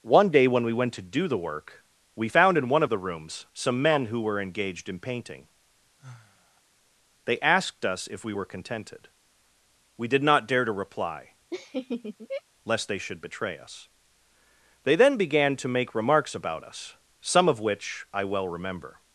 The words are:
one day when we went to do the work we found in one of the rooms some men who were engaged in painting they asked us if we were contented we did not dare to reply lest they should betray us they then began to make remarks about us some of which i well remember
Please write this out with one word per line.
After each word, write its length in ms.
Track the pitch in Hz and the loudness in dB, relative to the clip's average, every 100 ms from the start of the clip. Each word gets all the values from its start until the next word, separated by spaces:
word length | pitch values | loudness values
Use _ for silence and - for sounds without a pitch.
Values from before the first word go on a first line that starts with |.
one 260 | 113 156 208 | 8 6 8
day 180 | 147 127 | 6 6
when 180 | 123 | 4
we 80 | 117 | 2
went 200 | 117 123 | 0 -2
to 100 | - | -4
do 240 | 92 123 185 | -6 -4 0
the 100 | 110 | -2
work 460 | 85 76 - - _ _ _ | -4 -8 -12 -20 _ _ _
we 120 | - | -6
found 320 | 113 170 185 165 | 2 6 6 4
in 120 | 123 | 2
one 160 | 117 | 2
of 80 | 139 | 2
the 80 | 107 | 0
rooms 480 | 92 85 78 - - | -4 -8 -10 -16 -16
some 260 | - 139 123 | -4 -2 2
men 260 | 156 151 117 | 2 2 0
who 140 | 117 | -2
were 180 | 107 101 | -2 -4
engaged 520 | 95 90 98 87 - | -4 -4 -6 -6 -10
in 80 | 90 | -10
painting 480 | 127 123 107 71 - _ _ _ _ _ 135 117 107 _ _ _ _ _ _ _ _ _ | -8 -10 -10 -18 -18 _ _ _ _ _ -20 -20 _ _ _ _ _ _ _ _ _ _
they 140 | - 120 | -2 0
asked 440 | 147 185 - _ | 4 2 2 _
us 240 | 104 92 - | -4 -4 -8
if 160 | 101 | -8
we 120 | 110 | -6
were 120 | 101 | -6
contented 600 | 92 - - 117 107 - - _ _ _ _ _ _ _ _ - | -6 -10 -8 -8 -8 -18 -20 _ _ _ _ _ _ _ _ -8
we 120 | 117 | 0
did 120 | 139 | 2
not 280 | 147 143 110 | 4 4 4
dare 160 | 127 | 0
to 80 | 117 | 0
reply 600 | 98 95 - 87 76 62 _ _ - - 262 254 240 226 - 226 554 _ _ - | -2 -6 -6 -6 -6 -16 _ _ -14 -10 -12 -8 -10 -10 -16 -12 -12 _ _ -4
lest 220 | 113 - | -4 -2
they 100 | 98 | -8
should 240 | - 87 | -8 -12
betray 340 | 82 - 107 76 | -12 -8 -8 -8
us 320 | - - - _ _ _ _ _ _ _ _ _ | -16 -20 -20 _ _ _ _ _ _ _ _ _
they 100 | 131 | 0
then 220 | 165 269 262 | 6 6 6
began 400 | 170 147 143 135 | 2 2 2 0
to 120 | 135 | -2
make 260 | 123 123 | -2 -2
remarks 400 | 113 113 151 - | -2 2 2 0
about 300 | 104 85 80 | -8 -8 -8
us 320 | - - - - _ _ | -12 -16 -18 -20 _ _
some 260 | - 180 180 | 2 4 4
of 120 | 120 | 2
which 440 | 107 101 - - - | -2 -2 -6 -12 -8
i 120 | 101 | -6
well 220 | 98 98 92 | -4 -2 -4
remember 540 | 85 95 90 71 - _ | -6 -6 -8 -12 -20 _